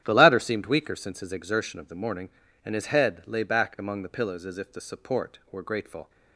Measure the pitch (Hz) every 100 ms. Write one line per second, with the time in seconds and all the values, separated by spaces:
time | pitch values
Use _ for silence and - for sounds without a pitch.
0 | - 110 160 120 - 110 98 151 - 92
1 | 101 90 92 92 87 110 - 90 73 82
2 | 113 90 92 _ _ _ - 107 - 151
3 | 123 85 - 110 104 113 104 - 101 101
4 | 92 - 107 90 92 90 95 - - -
5 | - 123 - - _ 95 87 107 - 82
6 | 73 _ _